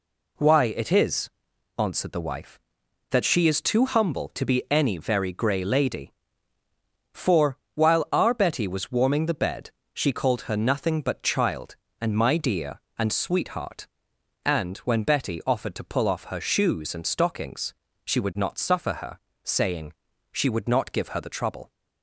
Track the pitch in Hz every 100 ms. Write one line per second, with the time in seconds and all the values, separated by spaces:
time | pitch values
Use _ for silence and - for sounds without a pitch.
0 | _ _ _ _ 147 156 120 104 113 196
1 | 113 - - _ _ _ _ - 104 87
2 | 90 87 80 69 - - _ _ _ _
3 | _ 127 - 175 165 147 - 214 254 226
4 | 202 90 71 - 127 127 - 151 139 87
5 | - 98 95 90 110 98 92 131 135 85
6 | 69 _ _ _ _ _ _ _ _ _
7 | _ - - 170 147 131 _ - 156 165
8 | - 147 208 240 180 - 98 92 - 123
9 | 131 147 160 160 95 58 - _ _ -
10 | 147 - 135 123 - 107 113 139 170 160
11 | - - - - 117 73 64 - _ _
12 | 110 107 117 160 135 92 71 - _ -
13 | 110 - - 180 - - 69 - - _
14 | _ _ _ _ 143 143 90 98 - 113
15 | 107 147 - 85 - 123 - - - 135
16 | 107 92 - 90 - - 202 90 78 85
17 | - - 170 - 71 - - _ _ _
18 | - 127 98 104 98 - - 180 - 82
19 | - - _ _ - - 104 87 76 _
20 | _ _ _ - 139 110 107 120 104 -
21 | 92 90 - - 113 65 - _ _ _